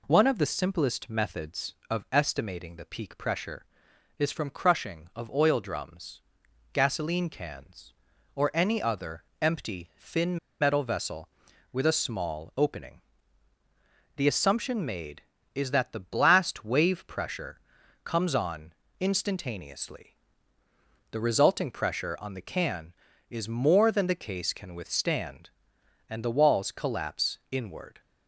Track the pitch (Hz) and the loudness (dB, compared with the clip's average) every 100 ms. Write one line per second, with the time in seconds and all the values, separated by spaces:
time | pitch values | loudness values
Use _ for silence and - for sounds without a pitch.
0 | - 165 247 220 - - 185 185 135 - | 6 6 6 4 0 2 0 2 0 0
1 | - 113 107 90 78 - - _ _ 113 | -4 -2 -2 -2 -6 -8 -10 _ _ -4
2 | - 139 151 - 110 90 85 85 85 - | 2 2 2 -2 -4 -6 -10 -14 -12 -10
3 | 101 - 120 98 - 76 _ _ _ _ | -10 -6 -4 -4 -6 -12 _ _ _ _
4 | _ _ 143 - 143 - 185 170 107 82 | _ _ -2 -2 -6 2 2 4 -2 -12
5 | 80 - 117 143 156 131 101 78 69 87 | -14 -10 -4 2 4 4 0 -6 -8 -14
6 | - - _ _ _ _ _ - 139 - | -18 -18 _ _ _ _ _ 2 2 0
7 | 156 175 175 - 82 69 69 - - _ | -2 -2 -2 -4 -8 -8 -14 -20 -20 _
8 | _ _ _ - 143 165 190 226 117 104 | _ _ _ 0 0 2 0 2 0 -2
9 | 85 80 _ _ 156 165 - 92 85 _ | -6 -10 _ _ 0 0 -6 -8 -10 _
10 | - 160 170 175 _ _ 143 143 123 92 | -6 -2 0 -2 _ _ 2 2 0 -4
11 | - 80 82 _ _ _ _ 127 143 160 | -4 -8 -12 _ _ _ _ 0 2 2
12 | - 107 85 78 82 - 147 - 71 - | -2 -2 -2 -4 -6 0 0 0 -14 -20
13 | _ _ _ _ _ _ _ _ _ _ | _ _ _ _ _ _ _ _ _ _
14 | _ - 139 - 196 226 - 240 143 90 | _ 2 2 4 2 2 0 -2 -2 -4
15 | 78 71 _ _ _ - 131 135 123 107 | -6 -12 _ _ _ -4 0 0 0 -8
16 | 92 113 147 185 180 - 107 127 175 180 | -6 2 6 6 4 -8 0 2 4 0
17 | - - 82 - 73 - _ _ _ _ | -6 -6 -6 -6 -10 -14 _ _ _ _
18 | - 170 180 131 90 80 80 _ _ _ | -2 0 2 0 0 -6 -12 _ _ _
19 | 190 196 - 185 131 104 71 69 - - | -2 0 -2 -4 -4 -8 -10 -14 -14 -16
20 | - _ _ _ _ _ _ _ _ _ | -18 _ _ _ _ _ _ _ _ _
21 | _ 113 117 113 151 - 151 - 98 - | _ -2 0 6 6 6 -6 -2 -2 -2
22 | 87 - 104 95 - 185 165 90 80 _ | -6 -6 -8 -10 -4 -2 -2 -2 -10 _
23 | _ _ _ 117 104 117 139 190 220 202 | _ _ _ -8 -4 2 6 6 6 4
24 | 180 180 - 92 85 - 92 87 85 - | 0 -2 -4 -4 -4 -6 -10 -8 -4 -2
25 | - 143 80 71 - _ _ _ _ _ | 0 -2 -4 -10 -20 _ _ _ _ _
26 | _ 113 117 120 151 107 95 - 139 104 | _ -4 0 4 6 6 0 -4 -2 -2
27 | 76 - - - _ 135 110 73 - - | -4 -4 -6 -6 _ -6 -6 -10 -14 -20
28 | _ _ | _ _